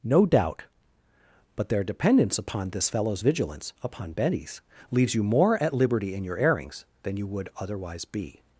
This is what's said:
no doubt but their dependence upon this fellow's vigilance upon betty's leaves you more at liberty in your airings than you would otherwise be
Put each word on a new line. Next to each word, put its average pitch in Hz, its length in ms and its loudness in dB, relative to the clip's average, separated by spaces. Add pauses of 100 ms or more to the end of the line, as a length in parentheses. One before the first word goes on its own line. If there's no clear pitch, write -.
no 151 220 6
doubt 110 380 2 (920)
but 104 140 -4
their 101 140 2
dependence 139 540 2
upon 95 320 -6
this 92 200 -4
fellow's 104 360 -2
vigilance 98 600 -2
upon 90 320 -8
betty's 104 480 -4 (300)
leaves 123 240 2
you 110 80 2
more 147 400 4
at 156 100 0
liberty 117 420 0
in 98 100 -6
your 90 140 -6
airings 110 480 0 (180)
than 98 120 -4
you 101 100 -4
would 95 320 -6
otherwise 90 460 -8
be - 380 -10 (180)